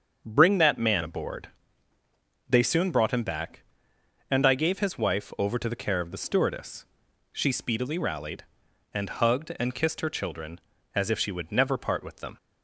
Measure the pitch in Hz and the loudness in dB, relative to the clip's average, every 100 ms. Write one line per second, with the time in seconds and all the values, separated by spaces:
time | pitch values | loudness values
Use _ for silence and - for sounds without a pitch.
0 | _ _ 113 107 180 196 156 - 113 95 | _ _ 0 6 6 8 4 4 2 2
1 | 78 80 71 - - _ _ _ _ _ | -2 -6 -6 -8 -12 _ _ _ _ _
2 | _ _ _ _ _ 123 117 165 113 127 | _ _ _ _ _ 4 4 0 2 2
3 | 110 123 98 80 80 - _ _ _ _ | 2 2 -2 -6 -8 -10 _ _ _ _
4 | _ _ _ 135 135 131 160 185 196 - | _ _ _ 2 4 2 0 0 -4 0
5 | 104 98 - - 101 117 117 117 - 92 | 0 0 -4 -4 -2 0 -2 -4 -2 -2
6 | 85 95 - 196 117 - - - - _ | -2 -6 -2 0 0 -2 -12 -16 -20 _
7 | _ _ _ - 143 - - 113 127 165 | _ _ _ -2 -2 -2 -2 -2 -2 -2
8 | 123 76 78 85 - _ _ _ _ 104 | -2 -4 -6 -10 -12 _ _ _ _ -6
9 | 101 - 117 127 - - 123 - 160 - | -4 2 2 2 -2 -4 -4 0 -2 -2
10 | 156 - 92 82 78 82 _ _ _ 104 | -6 -4 -6 -6 -10 -10 _ _ _ -4
11 | 98 110 - 90 82 107 131 135 - 90 | -2 -2 -2 -4 -2 0 0 0 -2 -4
12 | 85 - 69 55 _ _ | -6 -10 -12 -12 _ _